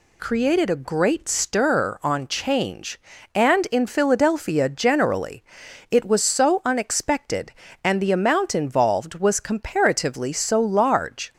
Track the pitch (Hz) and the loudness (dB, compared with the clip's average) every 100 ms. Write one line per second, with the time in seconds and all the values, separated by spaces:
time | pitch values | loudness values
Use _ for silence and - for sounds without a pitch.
0 | _ _ - 233 254 339 196 151 131 156 | _ _ -4 0 2 2 0 -2 -4 0
1 | 185 330 - - - 196 285 202 98 - | 0 0 -4 -6 -2 0 2 2 0 -4
2 | 147 143 131 - - 269 127 60 - - | -4 -4 -4 -6 -2 -2 -2 -8 -14 -14
3 | _ - - 196 240 381 370 247 247 - | _ -20 -8 2 4 4 2 -2 0 0
4 | 285 247 294 320 - 156 135 143 240 - | 2 4 2 2 -2 0 0 0 0 2
5 | 160 95 - - _ - - - _ 240 | 0 0 -6 -12 _ -20 -20 -20 _ 0
6 | 190 208 - - 277 370 254 254 214 - | 2 0 0 2 2 2 0 -2 -2 -4
7 | - 285 - - 160 - - - 185 190 | -2 -2 -2 -6 -6 -18 -20 -4 -2 0
8 | 190 185 214 330 392 170 143 127 117 98 | 2 2 2 0 0 -2 -2 2 2 2
9 | 165 165 202 202 - 214 - 392 370 - | -4 -2 0 0 -6 -8 -4 0 2 2
10 | 143 127 127 156 - 220 226 196 247 175 | -4 -4 -6 -4 0 0 2 2 2 0
11 | 82 - - | -2 -10 -12